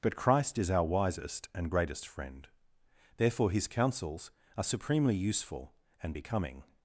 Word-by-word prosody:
But - - +1
Christ 130 0 +4
is 95 -5 +1
our 90 -2 +4
wisest 90 +1 -1
and 85 -2 -4
greatest 90 0 -1
friend. 65 -1 -12 0.7
Therefore 115 -2 +3
His 105 -1 +1
counsels 120 - -1 0.3
are - - -2
supremely 145 -7 +2
useful 100 +2 -2 0.3
and 80 -3 -5
becoming. 70 -2 -5
95 Hz, 140 wpm, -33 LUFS, 80-115 Hz, 0.7 s, Christ